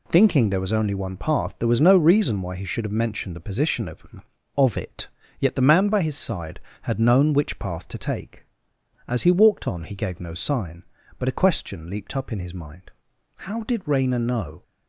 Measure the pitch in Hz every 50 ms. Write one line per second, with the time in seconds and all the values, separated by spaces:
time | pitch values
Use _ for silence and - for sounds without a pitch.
0 | _ _ 131 175 220 214 - 143 117 101 98 95 95 92 110 110 110 104 101 98
1 | 95 92 95 - - 160 156 117 87 95 - _ - 117 120 117 147 180 196 185
2 | 151 160 196 220 202 143 107 98 92 90 92 90 98 - - - 104 101 104 110
3 | 117 113 101 - - 95 85 85 - 107 92 107 151 160 - - 107 82 78 -
4 | - - - 90 - _ _ _ _ _ _ - 139 123 - 95 85 - _ -
5 | - - _ _ _ _ _ - - 123 - 135 127 135 156 180 202 208 214 202
6 | 165 156 143 - - - 107 87 82 78 78 - - - - _ - - 110 101
7 | 113 120 123 131 147 156 147 139 147 - - - - 101 87 85 - - - -
8 | - - 127 95 - - - - _ _ _ _ _ _ _ _ _ _ _ _
9 | _ - - - - 175 180 175 214 220 208 - - - 92 85 80 - 98 -
10 | 107 95 90 - 87 85 82 - - - 147 123 98 82 85 87 - - _ _
11 | _ _ - - 123 127 - - - 190 - - - - 101 85 78 85 95 107
12 | - - - 135 135 - 113 98 90 87 85 90 80 76 73 92 _ - _ _
13 | _ _ _ _ _ _ _ - - 180 208 233 214 - 240 214 - 147 143 135
14 | 131 127 127 120 117 120 123 117 90 76 80 85 _ _ _ _ _